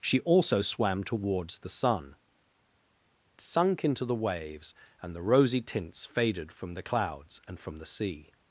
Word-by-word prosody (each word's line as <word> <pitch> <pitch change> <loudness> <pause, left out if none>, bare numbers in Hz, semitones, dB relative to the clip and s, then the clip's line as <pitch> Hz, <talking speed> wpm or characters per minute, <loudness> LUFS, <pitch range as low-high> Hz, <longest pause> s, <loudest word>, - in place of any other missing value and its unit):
She 130 - +4
also 170 - +5
swam 100 -1 0
towards 100 -6 -3
the - - -10
sun; 70 0 0 1.2
sunk 180 +1 +2
into 135 -4 +1
the 125 0 -1
waves, 80 -9 -4 0.3
and 85 -1 -10
the 85 - -9
rosy 125 +4 +5
tints 100 -7 -6
faded 110 -9 -1
from 90 -2 -11
the 95 - -8
clouds - - -3
and - - -11
from 80 - -11
the 80 - -13
sea. 90 -8 -5
100 Hz, 155 wpm, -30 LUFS, 85-125 Hz, 1.2 s, also